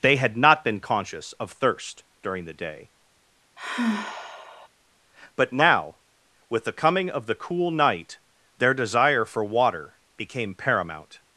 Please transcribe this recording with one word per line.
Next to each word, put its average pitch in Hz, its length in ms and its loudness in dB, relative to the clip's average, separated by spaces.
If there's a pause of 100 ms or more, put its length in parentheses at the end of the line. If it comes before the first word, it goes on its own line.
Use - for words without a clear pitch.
They 135 140 6
had 127 200 0
not 147 280 6
been 107 160 -2
conscious 92 540 -4
of - 180 -10
thirst - 520 -2 (200)
during 95 220 -6
the 80 80 -14
day, 78 360 -12 (2500)
but 127 180 0
now, 127 440 2 (520)
with 113 140 -2
the 113 80 -4
coming 180 400 0
of 117 160 -8
the 110 80 -2
cool 175 340 -4
night 139 480 0 (400)
their 127 160 2
desire 123 520 2
for 110 180 -4
water 104 540 -2 (200)
became 107 380 -8
paramount. 82 640 -4 (160)